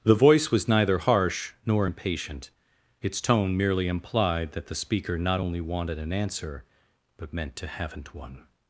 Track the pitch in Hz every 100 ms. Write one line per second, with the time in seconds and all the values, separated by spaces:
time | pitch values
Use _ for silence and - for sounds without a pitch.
0 | 107 104 139 151 151 110 - 110 101 92
1 | - 110 90 - - - - 107 95 85
2 | 98 82 - 71 - _ _ _ _ _
3 | 98 - - 117 95 92 98 92 90 90
4 | - 117 92 82 82 87 - 82 - 104
5 | - 85 90 92 92 85 82 87 85 78
6 | 78 95 104 - 80 69 - _ _ _
7 | _ - 76 85 76 - 85 - 80 -
8 | 69 73 65 65 _ _